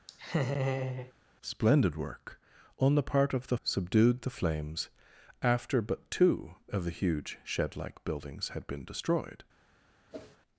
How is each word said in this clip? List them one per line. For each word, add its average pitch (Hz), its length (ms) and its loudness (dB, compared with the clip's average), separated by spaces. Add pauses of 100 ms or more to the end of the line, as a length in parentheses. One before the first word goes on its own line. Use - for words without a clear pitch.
(1400)
Splendid 110 540 4
work 73 420 -8 (400)
on 139 180 4
the 143 60 4
part 139 300 2
of 127 160 -2
the 123 140 2
subdued 110 580 4
the - 80 -4
flames 78 600 -4 (520)
after 123 400 2
but - 300 -6
two - 440 2 (140)
of 92 160 -2
the 87 60 0
huge 82 520 -2
shed - 320 -4
like - 300 -10
buildings 73 440 -6
had - 180 -10
been 71 180 -8
destroyed. - 580 -4 (1160)